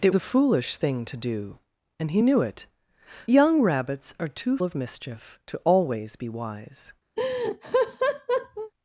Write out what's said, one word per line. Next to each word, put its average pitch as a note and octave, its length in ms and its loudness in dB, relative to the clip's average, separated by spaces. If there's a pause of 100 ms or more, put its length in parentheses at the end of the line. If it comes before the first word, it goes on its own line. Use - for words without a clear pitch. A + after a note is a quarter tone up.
It F#3+ 140 4
a F#3 60 4
foolish B3 560 2
thing B2+ 280 -2
to B2+ 120 -10
do, A2 420 -6 (400)
and D#3 120 -4
he G3+ 120 2
knew B3+ 200 4
it, - 260 -4 (600)
young C#4+ 340 6
Rabbits C#3 560 0
are E3 100 -4
too B3+ 340 -4
of F3+ 120 -4
mischief - 720 -10
to - 140 -10
always C3+ 580 2
be A#2+ 120 -8
wise. A2 680 -10 (1900)